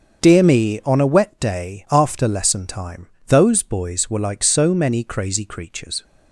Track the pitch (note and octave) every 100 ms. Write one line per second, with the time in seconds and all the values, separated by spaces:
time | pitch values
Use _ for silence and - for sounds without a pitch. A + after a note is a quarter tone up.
0 | _ _ E3+ F3 F3+ B2 A2 G#2+ - C3+
1 | C#3 E3+ G#3 _ A#2 F2+ F2+ G2 _ D3
2 | D3+ - A#2+ G2+ - G2+ F#2 - F2+ F2
3 | F2 _ - C3+ G#3+ A3+ - G2+ F2+ F2+
4 | - G#2+ G#2 G2+ - - D#3 F#3 C#3+ A#2
5 | A#2 - F#2+ F#2+ G#2 - E2+ - - -
6 | _ _ _